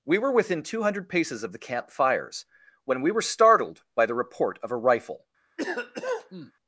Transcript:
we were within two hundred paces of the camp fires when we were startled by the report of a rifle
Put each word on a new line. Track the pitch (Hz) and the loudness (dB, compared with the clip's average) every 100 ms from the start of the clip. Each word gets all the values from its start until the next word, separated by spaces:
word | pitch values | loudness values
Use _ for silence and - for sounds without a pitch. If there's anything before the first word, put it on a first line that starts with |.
we | - 190 | 0 0
were | 269 | 2
within | 247 - 165 | 0 0 -4
two | 147 220 | -4 -2
hundred | 208 202 185 | -2 -4 -4
paces | 180 156 117 | -2 -2 -6
of | 107 | -8
the | 101 | -10
camp | - 123 - | -8 -8 -8
fires | - 131 104 65 - - _ _ _ | -2 0 0 -4 -14 -18 _ _ _
when | - 131 | -4 0
we | 147 | 0
were | 214 | 0
startled | - - 220 196 95 82 _ | -4 6 8 8 2 -8 _
by | - 113 | 0 2
the | |
report | 120 120 - 120 - | 0 -4 -2 -4 -2
of | 110 | -8
a | 120 | 0
rifle | 123 120 - - _ _ _ - 381 403 466 508 508 453 - 349 143 _ | 2 2 0 -14 _ _ _ -10 -8 -8 -10 -10 -6 -6 -8 -18 -18 _